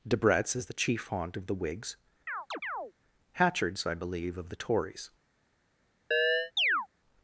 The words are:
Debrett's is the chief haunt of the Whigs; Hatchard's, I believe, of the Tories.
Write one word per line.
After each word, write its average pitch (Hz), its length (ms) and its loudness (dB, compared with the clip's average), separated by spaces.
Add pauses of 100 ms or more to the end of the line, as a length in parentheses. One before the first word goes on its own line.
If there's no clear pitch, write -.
Debrett's 104 480 4
is - 100 -4
the - 80 -12
chief - 340 0
haunt 87 300 -4
of 95 120 -8
the 101 60 0
Whigs; 90 420 -4 (1400)
Hatchard's, 135 520 2
I 82 80 0
believe, 87 440 -4
of 87 120 -8
the - 60 -8
Tories. - 540 -2 (2250)